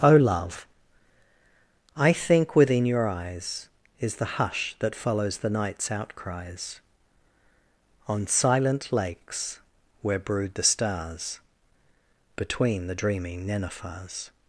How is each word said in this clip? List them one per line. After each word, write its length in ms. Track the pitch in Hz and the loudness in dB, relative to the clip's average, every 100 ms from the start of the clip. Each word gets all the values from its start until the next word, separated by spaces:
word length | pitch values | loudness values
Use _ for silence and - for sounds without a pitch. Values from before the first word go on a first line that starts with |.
O 120 | 143 | 10
Love, 520 | 151 123 87 87 - - _ _ _ _ _ _ _ _ _ _ _ _ | 8 8 2 -4 -12 -18 _ _ _ _ _ _ _ _ _ _ _ _
I 160 | - 143 | 2 2
think 440 | 175 - 170 160 | 2 4 4 6
within 320 | 156 135 123 123 | 6 6 6 2
your 200 | 120 110 | 2 0
eyes 600 | 90 87 90 - - - _ _ _ | -2 -6 -10 -10 -12 -16 _ _ _
Is 160 | 113 | -6
the 100 | - | -4
hush 500 | 110 - 110 - - - | -6 -2 -2 -2 -8 -4
that 160 | 110 | -6
follows 420 | - 123 107 104 - | -2 -2 0 -2 -2
the 120 | 110 | -2
night's 400 | 107 101 - - | -2 -4 -6 -6
outcries 880 | 104 110 - 98 87 90 87 - - _ _ _ _ _ _ _ _ _ _ _ _ - | -6 -8 -12 -10 -10 -12 -12 -14 -14 _ _ _ _ _ _ _ _ _ _ _ _ -6
On 180 | 104 | -4
silent 680 | 98 - 131 127 135 139 - | -2 2 2 2 2 -2 -2
lakes 680 | 120 92 87 _ - - - _ _ _ _ | -2 -2 -8 _ -10 -10 -14 _ _ _ _
where 160 | 107 98 | -2 -2
brood 380 | 98 101 98 | -2 -2 -2
the 80 | - | 0
stars 760 | - - 110 92 80 82 - - _ _ _ _ _ _ _ _ _ | 0 0 -2 -2 -6 -10 -12 -14 _ _ _ _ _ _ _ _ _
Between 520 | - 104 - 123 98 87 | -10 -8 0 0 0 -4
the 80 | |
dreaming 520 | 92 104 98 87 87 95 | -2 -2 -2 -6 -8 -4
nenuphars. 840 | 104 90 - 92 87 92 - - _ | -4 -4 -8 -12 -12 -14 -14 -16 _